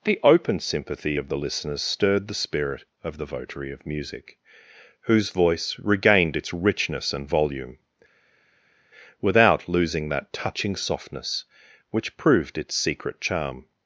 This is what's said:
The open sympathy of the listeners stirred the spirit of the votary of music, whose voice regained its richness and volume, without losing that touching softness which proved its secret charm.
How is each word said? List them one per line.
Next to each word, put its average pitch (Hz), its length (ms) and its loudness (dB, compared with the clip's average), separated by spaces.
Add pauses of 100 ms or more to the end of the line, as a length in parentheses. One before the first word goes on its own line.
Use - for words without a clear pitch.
The 214 200 0
open 139 360 6
sympathy 73 600 -4
of 69 100 -4
the 71 100 -4
listeners 71 460 -6
stirred 101 460 0
the 101 60 -8
spirit 71 500 -4 (180)
of 76 160 -8
the 76 80 -8
votary 69 460 -10
of 67 160 -14
music, 76 500 -8 (680)
whose 110 280 2
voice 85 480 0
regained 98 580 4
its - 160 -6
richness 87 600 -2
and 71 140 -6
volume, 69 520 -2 (1400)
without 101 480 6
losing 82 400 0
that 71 240 -4
touching - 420 -4
softness - 680 -6 (480)
which - 240 -4
proved 92 420 2
its - 160 -8
secret - 460 -4
charm. 71 460 -6 (200)